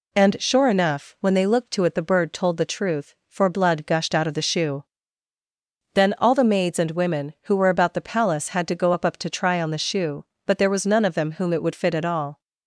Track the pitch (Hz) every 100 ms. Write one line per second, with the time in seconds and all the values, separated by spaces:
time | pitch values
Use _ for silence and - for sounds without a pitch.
0 | _ 202 196 - - 262 269 190 170 143
1 | - _ 196 190 190 240 - - 175 180
2 | 165 185 165 - 180 170 160 - 196 151
3 | - _ _ - 190 190 180 156 - 160
4 | - 160 160 151 - 185 156 139 - _
5 | _ _ _ _ _ _ _ _ _ -
6 | 196 - 226 262 233 202 175 170 165 165
7 | 175 151 143 - - 196 190 180 175 170
8 | - 233 220 151 - 185 170 175 180 175
9 | 180 - 165 - 185 175 160 156 - 196
10 | 165 143 - _ - 196 196 196 196 214
11 | 202 165 156 160 180 165 165 - 175 160
12 | 170 170 143 147 _ _